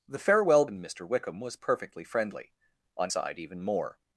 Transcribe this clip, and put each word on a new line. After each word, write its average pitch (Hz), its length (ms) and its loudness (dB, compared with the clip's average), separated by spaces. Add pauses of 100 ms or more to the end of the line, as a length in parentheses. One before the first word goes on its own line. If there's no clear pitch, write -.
The 135 120 -10
farewell 180 480 6
and 95 140 -10
Mister 87 240 -12
Wickham 98 340 -2
was 123 160 -8
perfectly - 500 -2
friendly; 98 500 -4 (440)
on 92 140 -2
side 73 300 -4
even 87 240 -12
more. 92 380 -4 (160)